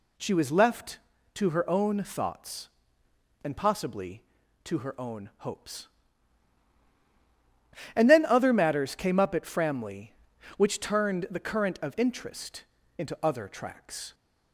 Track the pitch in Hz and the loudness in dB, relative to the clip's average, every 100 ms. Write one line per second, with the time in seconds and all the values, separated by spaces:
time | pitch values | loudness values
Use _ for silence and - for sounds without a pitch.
0 | _ _ - 180 135 165 240 - - - | _ _ 0 0 2 4 4 4 -14 -18
1 | _ _ _ - 196 156 170 185 208 202 | _ _ _ -2 0 0 0 0 0 -2
2 | 190 - 95 - - - - _ _ _ | -6 -4 -4 -6 -14 -14 -14 _ _ _
3 | _ _ _ _ 147 135 208 202 143 104 | _ _ _ _ -10 -2 0 0 -6 -8
4 | 92 98 _ _ _ _ - 165 131 - | -10 -12 _ _ _ _ -6 -4 -4 -8
5 | 123 110 101 _ 135 98 - - - _ | -8 -8 -12 _ -12 -12 -14 -18 -18 _
6 | _ _ _ _ _ _ _ _ _ _ | _ _ _ _ _ _ _ _ _ _
7 | _ _ _ _ _ _ _ - - - | _ _ _ _ _ _ _ -20 -4 4
8 | 233 320 311 240 262 226 160 156 135 - | 8 8 8 4 6 4 4 2 -2 -2
9 | 190 185 196 165 - - 156 135 107 98 | 0 2 2 0 -4 -2 -2 -2 -6 -10
10 | 107 _ _ _ - - 202 - - 208 | -16 _ _ _ -20 0 0 0 -2 0
11 | 208 185 175 175 - 214 202 165 147 - | 0 -2 -4 -8 -4 -2 -2 -2 -6 0
12 | 247 - - - - - _ _ _ - | 0 0 -12 -12 -14 -16 _ _ _ -8
13 | 147 156 160 123 101 - 101 - - - | -8 -2 -2 -2 -10 -10 -12 -14 -16 -14
14 | - _ _ _ _ | -14 _ _ _ _